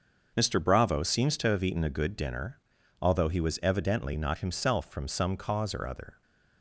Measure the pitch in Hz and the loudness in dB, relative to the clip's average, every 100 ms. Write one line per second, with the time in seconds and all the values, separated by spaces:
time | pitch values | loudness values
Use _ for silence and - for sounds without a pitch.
0 | _ _ _ - 113 98 82 101 117 73 | _ _ _ -2 2 2 6 6 6 2
1 | - - 139 147 117 101 92 85 80 71 | 0 0 0 2 0 2 0 0 -2 0
2 | 76 104 71 60 87 - _ _ _ _ | -2 -2 -6 -4 -8 -10 _ _ _ _
3 | 87 90 80 87 80 - 92 95 85 113 | 2 2 2 2 0 0 0 0 0 -2
4 | 67 76 73 80 95 - 135 107 - - | -2 -4 -2 -2 -4 -2 -2 -2 -4 -8
5 | 69 - 92 95 - 104 107 - 64 - | -8 -2 -2 -2 -4 -4 -2 -6 -8 -10
6 | - _ _ _ _ _ | -14 _ _ _ _ _